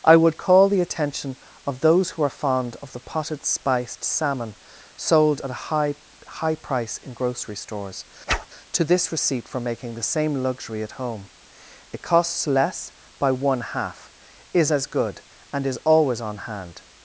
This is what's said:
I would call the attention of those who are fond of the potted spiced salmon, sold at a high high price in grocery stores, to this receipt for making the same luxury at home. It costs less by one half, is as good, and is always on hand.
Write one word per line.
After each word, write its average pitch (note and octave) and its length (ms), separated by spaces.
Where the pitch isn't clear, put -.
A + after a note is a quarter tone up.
I E3 140
would D#3+ 200
call F#3+ 300
the F#3+ 140
attention C#3+ 560
of C3 140
those E3+ 300
who D#3+ 120
are C#3+ 120
fond B2+ 460
of C3+ 100
the B2 80
potted D#3 460
spiced - 580
salmon, B2+ 520
sold D#3 480
at C3 80
a - 160
high D3 280
high D#3+ 300
price B2 440
in B2 160
grocery B2 420
stores, G2+ 480
to - 120
this F3 280
receipt C3+ 360
for C3 120
making A#2+ 340
the A2 100
same D#3 300
luxury B2+ 480
at G#2+ 120
home. A2+ 360
It - 80
costs - 460
less C#3+ 440
by C3+ 140
one C3 280
half, G#2+ 500
is D#3 180
as C#3 160
good, A2+ 340
and C#3 140
is C3 180
always D3+ 360
on G#2+ 180
hand. G2 440